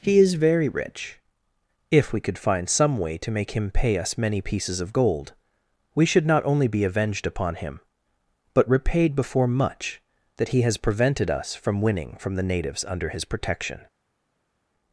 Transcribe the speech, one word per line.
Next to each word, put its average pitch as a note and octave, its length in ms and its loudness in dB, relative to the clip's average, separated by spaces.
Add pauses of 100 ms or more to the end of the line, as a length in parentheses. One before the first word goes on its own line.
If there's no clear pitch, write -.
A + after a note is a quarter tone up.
He G3 160 4
is F#3+ 160 8
very D#3+ 340 2
rich. - 520 -8 (720)
If D3+ 200 4
we A2 100 -2
could - 180 -6
find F2+ 280 0
some D3 300 2
way E2 220 -4
to - 100 -6
make G#2+ 220 -4
him G#2+ 180 -2
pay G#2+ 300 2
us - 180 -6
many G#2+ 240 -2
pieces F#2 400 -4
of F#2 120 -8
gold F#2 420 0 (640)
we D#3 100 4
should E3 200 2
not D#3 200 2
only C#3+ 220 2
be G#2 180 0
avenged G2+ 400 -2
upon E2+ 300 -4
him; C#2+ 260 -10 (720)
but - 160 4
repaid D3+ 440 2
before C3 340 0
much - 540 -4 (360)
that A#2 120 -2
he B2+ 120 2
has A#2 160 0
prevented A2+ 520 0
us - 260 -4
from G#2 260 -2
winning F#2 360 -2
from G2 180 -6
the F#2 80 -2
natives E2+ 420 -4
under E2+ 240 -6
his - 160 -8
protection." - 560 -6 (1120)